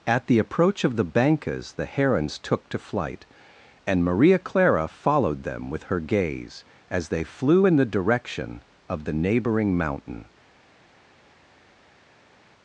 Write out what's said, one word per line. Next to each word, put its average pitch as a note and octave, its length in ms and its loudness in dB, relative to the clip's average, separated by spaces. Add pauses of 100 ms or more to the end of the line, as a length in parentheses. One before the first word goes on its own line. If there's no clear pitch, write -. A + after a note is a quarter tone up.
At A#2+ 180 0
the A#2 140 4
approach E3+ 440 0
of C3+ 120 0
the A2 100 0
bankas A#2 680 0
the D#2+ 120 -6
herons G2 540 0
took - 300 -4
to - 100 -6
flight, - 480 -8 (580)
and F#2 180 2
Maria B2 360 4
Clara C#3 480 0
followed F2+ 560 -2
them B1+ 260 -8
with D#2 140 -8
her F#2 160 -4
gaze D#2 640 -4 (260)
as F2+ 200 -4
they E2 140 -2
flew E3+ 440 2
in F3+ 100 4
the C3+ 100 4
direction F#2+ 800 -2 (260)
of D#2 140 -6
the D#2+ 100 -4
neighboring G#2+ 640 0
mountain. C#2 520 -6 (2250)